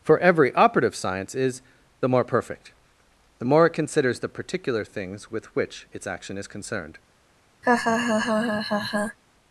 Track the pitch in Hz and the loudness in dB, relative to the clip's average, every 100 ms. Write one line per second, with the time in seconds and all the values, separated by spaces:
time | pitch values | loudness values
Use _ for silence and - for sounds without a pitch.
0 | - 156 180 170 127 - 226 - 113 - | 4 6 6 6 4 6 4 4 0 -2
1 | 101 95 95 131 131 127 - _ _ _ | -6 -4 -6 -2 -4 -4 -18 _ _ _
2 | 131 127 117 117 - - - _ _ _ | 2 2 2 -2 -2 -14 -16 _ _ _
3 | _ _ _ _ 120 151 165 165 151 - | _ _ _ _ 2 6 6 2 0 0
4 | 127 113 110 - - 180 143 113 95 - | 0 -2 -8 -10 -8 -6 -4 -4 -6 -8
5 | 92 104 - 110 - - 123 - - 101 | -8 -10 -10 -10 -6 -4 -4 -8 -16 -12
6 | 101 92 - 98 101 104 - 104 78 - | -10 -10 -10 -10 -10 -12 -8 -8 -10 -18
7 | _ _ _ _ _ _ 254 233 233 226 | _ _ _ _ _ _ 0 2 2 -2
8 | 240 220 233 214 233 214 214 208 202 208 | 0 0 0 0 0 -4 -2 -4 -2 -4
9 | 214 - _ _ _ | -6 -10 _ _ _